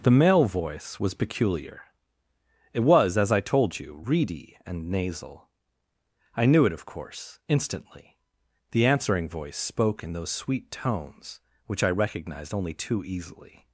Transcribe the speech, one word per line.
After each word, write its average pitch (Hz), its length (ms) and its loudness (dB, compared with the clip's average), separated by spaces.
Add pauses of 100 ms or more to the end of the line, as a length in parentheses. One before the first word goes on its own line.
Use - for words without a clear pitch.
The 131 60 6
male 156 360 6
voice 85 540 -6
was 98 160 0
peculiar; 95 680 -2 (920)
it 120 120 -2
was, 120 320 6
as 104 160 4
I 101 80 4
told 123 400 0
you, 76 240 -14
reedy 113 640 -2
and 85 240 -6
nasal. 90 580 -6 (840)
I 117 100 2
knew 143 220 6
it, 92 80 2
of - 100 -14
course, - 540 -14 (100)
instantly. - 680 -4 (540)
The 113 120 4
answering 107 420 2
voice 78 300 -10
spoke - 480 -2
in 85 80 -8
those 85 200 -6
sweet - 380 -6
tones - 720 -6 (280)
which 98 140 -4
I 95 100 2
recognized 85 600 -4
only 92 200 -4
too 101 320 -4
easily. 85 580 -10 (100)